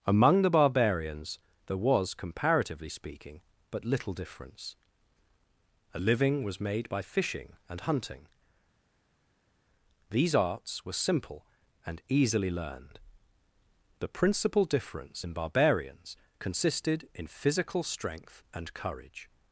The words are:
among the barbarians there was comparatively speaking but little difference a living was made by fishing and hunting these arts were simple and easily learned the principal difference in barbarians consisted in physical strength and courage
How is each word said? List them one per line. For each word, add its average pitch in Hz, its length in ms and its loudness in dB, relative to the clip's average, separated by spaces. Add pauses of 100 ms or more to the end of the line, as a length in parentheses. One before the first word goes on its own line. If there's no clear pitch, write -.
among 123 340 6
the 190 80 4
barbarians 107 880 2 (300)
there 95 100 -2
was 101 380 2
comparatively 90 760 -2
speaking 76 520 -14 (280)
but - 160 -6
little 120 280 -2
difference - 640 -12 (1160)
a - 60 -6
living 127 460 2
was 98 160 -4
made 104 280 -2
by 98 140 -2
fishing - 500 -4 (160)
and 85 140 -8
hunting 120 460 -2 (1800)
these 151 240 2
arts 98 500 0
were - 220 -6
simple 98 400 -2 (400)
and 82 220 -8
easily 110 420 2
learned 78 480 -6 (1000)
the 95 80 -4
principal 202 560 2
difference 80 600 -4
in 85 120 -8
barbarians 82 840 0 (240)
consisted 160 760 -2
in 82 120 -8
physical - 560 -2
strength - 600 -8 (100)
and 85 220 -8
courage - 560 -10 (220)